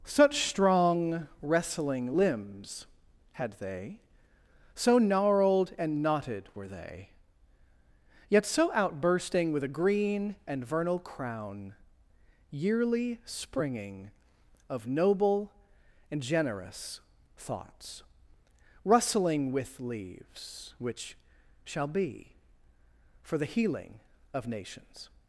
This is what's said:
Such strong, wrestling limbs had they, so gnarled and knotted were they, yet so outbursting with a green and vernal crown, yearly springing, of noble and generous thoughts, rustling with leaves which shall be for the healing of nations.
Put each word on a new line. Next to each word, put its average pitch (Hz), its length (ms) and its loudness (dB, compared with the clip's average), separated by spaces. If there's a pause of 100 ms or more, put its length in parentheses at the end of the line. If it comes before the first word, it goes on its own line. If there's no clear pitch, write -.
Such - 440 4
strong, 170 800 4 (140)
wrestling 147 760 0
limbs 101 720 -2 (480)
had 113 260 -6
they, 98 420 -10 (720)
so 240 240 4
gnarled 196 800 4
and 156 240 -2
knotted 139 540 -2
were 98 120 -10
they, 90 420 -12 (1200)
yet 202 160 6
so - 280 2
outbursting 175 760 2
with 143 120 0
a 139 100 -6
green 202 640 0 (120)
and 135 180 -4
vernal 170 340 0
crown, 107 760 -10 (760)
yearly 233 760 0
springing, 101 880 -6 (580)
of 120 180 -6
noble 202 640 2 (580)
and 147 120 -4
generous 120 800 -4 (340)
thoughts, - 680 -10 (840)
rustling 180 680 4
with 131 280 -4
leaves - 1000 -10
which - 400 -8 (460)
shall 147 240 -4
be 156 480 -4 (840)
for - 160 -4
the 143 80 0
healing 113 540 -2 (340)
of 120 140 -4
nations. - 640 -10 (180)